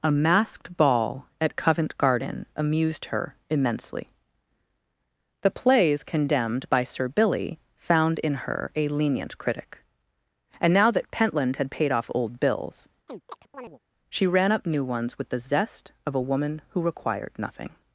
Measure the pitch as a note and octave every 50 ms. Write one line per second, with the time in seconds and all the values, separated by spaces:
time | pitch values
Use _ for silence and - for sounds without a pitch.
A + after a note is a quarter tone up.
0 | - D#3 D3 D3 D3+ D#3+ E3+ G3+ A3+ - - - _ - F3+ - D#3 C#3 B2+ A#2
1 | A2 A2+ A#2+ C3 - _ _ _ D#3+ D#3 - - - E3 D#3+ - D#3 - - -
2 | - C3+ B2+ A#2 - C3+ - - - _ _ - D3+ D3+ D#3 D#3+ D#3+ D#3+ D#3+ -
3 | - - - G#2+ - - - _ _ _ D#3+ C#3+ C3+ B2 A2+ A#2 - - - -
4 | - _ _ _ _ _ _ _ _ _ _ _ _ _ _ _ _ _ _ _
5 | _ _ _ _ _ _ _ _ - G3 - - - B3+ C4+ B3 F#3 D#3 D3 D3
6 | - - - D#3 D3 C3+ D3 C3 A#2 A2 A2+ C3 - _ C#3+ B2+ B2 - - -
7 | C3 B2 C#3 G#3 A3+ G3+ C3 F2+ G2 - D#3+ _ _ _ _ _ _ - E3+ D#3+
8 | D#3+ D#3+ E3 - - D3+ C#3+ B2+ - - - - - - _ D#3 D3+ C#3+ D3 D3
9 | D3+ D3 C3+ G2+ D#2+ - - _ - - - - - _ - - _ _ _ _
10 | _ _ _ _ _ _ _ _ _ _ _ - - E3+ F3 G3 G#3 A#3 G#3 F#3+
11 | - _ - - A3+ G#3+ - D#3 C3+ B2+ C3 - C#3 C#3 - - D#3 C#3 C3+ A#2
12 | - - - B2+ A#2+ A2 B2 B2+ D3 C3+ A2 - - - - - - _ _ _
13 | _ - C4 E3+ _ - A#3 _ _ _ - C#4 B3 G#3 D3+ B2 _ _ _ _
14 | _ _ - - G3 F3+ F3 F#3 F#3+ G3 G#3+ - _ E3+ D#3 C#3+ C3+ B2+ B2 A#2
15 | A#2 A#2+ - - C3 _ - B2 - C3 C#3+ D3+ G#3 - - - - - _ _
16 | _ D3+ C3+ C3 B2+ C3+ C3+ C3+ D3 D3 D3+ D3+ _ _ _ F3+ E3 E3+ - -
17 | - A#2 G2+ - - - _ - G#2 - _ - - - - _ _ _